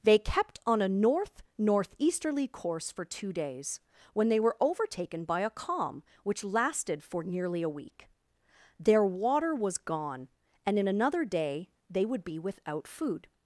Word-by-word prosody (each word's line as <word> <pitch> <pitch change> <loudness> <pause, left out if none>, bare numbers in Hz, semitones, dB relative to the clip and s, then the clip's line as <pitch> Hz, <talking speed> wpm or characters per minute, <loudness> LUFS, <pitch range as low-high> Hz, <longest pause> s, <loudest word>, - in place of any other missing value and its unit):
They 215 -1 +10
kept 385 - -1
on 230 -2 +4
a 190 - +3
north 235 - +2
northeasterly 280 - +2
course 165 -7 -5
for 180 - -8
two 195 +4 -6
days, 140 -6 -4 0.3
when 215 +2 +4
they 220 -1 +5
were 230 +1 +3
overtaken 190 - -1
by 170 +2 0
a 215 - +1
calm 350 +10 -4 0.2
which 205 +2 -2
lasted 225 - 0
for 175 0 -5
nearly 180 -1 -2
a 165 - 0
week. 145 -2 -13 0.7
Their 215 -2 +7
water 250 - +2
was 200 - 0
gone, 145 -6 -5 0.4
and 200 +1 +3
in 200 - +2
another 260 - +3
day 165 - -2 0.2
they 190 +1 +2
would 245 -3 -3
be 165 -2 -7
without 160 -4 -6
food. 320 - -5
200 Hz, 160 wpm, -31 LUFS, 170-235 Hz, 0.7 s, They